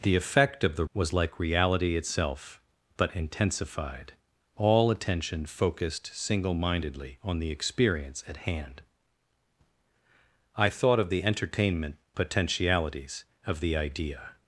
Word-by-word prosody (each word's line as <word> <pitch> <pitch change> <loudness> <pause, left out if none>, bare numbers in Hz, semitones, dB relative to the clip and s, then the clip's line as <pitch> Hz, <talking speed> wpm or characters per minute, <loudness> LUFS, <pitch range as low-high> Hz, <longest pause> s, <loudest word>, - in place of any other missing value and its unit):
The 95 -3 +4
effect 140 +9 +4
of - - +2
the 85 - +1
was 90 -5 0
like 85 0 0
reality 90 +1 +3
itself, 85 - -3 0.4
but - - 0
intensified, 85 +5 -3 0.4
all 110 +2 +6
attention 85 -6 -2
focused 75 - -2
single 95 -4 0
mindedly 75 -6 -3
on 85 -3 -3
the 80 -1 -3
experience 75 - 0
at - - -11
hand. 75 -5 -6 1.7
I 105 -1 +5
thought 125 +2 +4
of 95 - 0
the 90 +1 -1
entertainment 95 -7 0 0.2
potentialities 85 -5 0 0.2
of 75 - -3
the 85 -1 0
idea. 75 -1 -5
85 Hz, 120 wpm, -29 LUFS, 80-100 Hz, 1.7 s, all